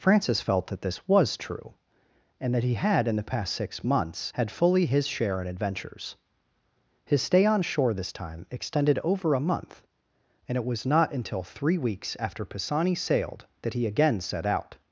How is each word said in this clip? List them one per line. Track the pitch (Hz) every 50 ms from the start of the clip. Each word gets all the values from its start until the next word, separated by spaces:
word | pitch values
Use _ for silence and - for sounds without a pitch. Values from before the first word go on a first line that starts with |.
Francis | - 185 208 208 - - 113 -
felt | - - 98 95 -
that | - 101 -
this | - 92 87 - _
was | - 95 202 143 113 -
true, | - - - - - - - - _ _ _ _ _ _ _ _ _ _ _ _ _
and | - 123 123
that | 120 117
he | 127 120
had | 101 143 208 185 143 113
in | 117 110
the | 107 104 -
past | - 117 95 - -
six | - 101 - - - -
months | 120 139 123 85 82 90 - - - -
had | - 117 107
fully | - - 170 175 185 185 185
his | 127 127 143 139
share | - - - 120 101 95 95
in | 90
adventures. | 90 90 92 - 98 98 - - - - - - - - _ _ _ _ _ _ _ _ _ _ _ _ _ _ _ _ _ _
His | - 147 139
stay | - - - 185 202
on | 214 214 202
shore | 175 - - - 135 120
this | 107 95 87 -
time | - - 90 80 80 80 92 _
extended | 120 123 - - - 151 143 151 139 127 -
over | 165 196 190 - 160 143
a | 127
month, | 143 175 165 - - - - - _ _ _ _ _ _ _ _ _ _ _ _ _ -
and | 127
it | 127 113
was | 123 120 110 -
not | 131 147 160 165 -
until | - 131 113 - - 95
three | 90 - - - 139 156 185
weeks | 175 131 117 101 90 - - -
after | - 113 107 - - 104
Pisani | - - - - - 147 156 170 185 180
sailed | - - - 151 113 87 - - - - _ _ _
that | - 117 -
he | 123 120 107
again | 104 131 151 156 120 95
set | 87 - - 87 87
out. | 104 101 87 - - - _ _ _